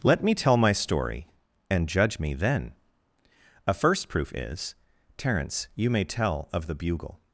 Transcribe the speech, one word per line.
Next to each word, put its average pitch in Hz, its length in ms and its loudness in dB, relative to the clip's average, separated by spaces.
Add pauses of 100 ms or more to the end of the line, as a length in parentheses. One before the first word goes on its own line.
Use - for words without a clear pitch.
Let 135 200 4
me 220 100 4
tell 131 240 4
my 113 140 6
story 64 560 -2 (420)
and 85 180 2
judge 101 320 0
me 76 140 -2
then. 80 380 -2 (960)
A 98 60 2
first 175 360 0
proof - 260 -4
is, 64 400 -8 (440)
Terence, 90 580 -4
you 113 140 0
may 104 160 2
tell 85 480 -2
of 82 140 -4
the 82 60 -4
bugle." 85 460 -4 (140)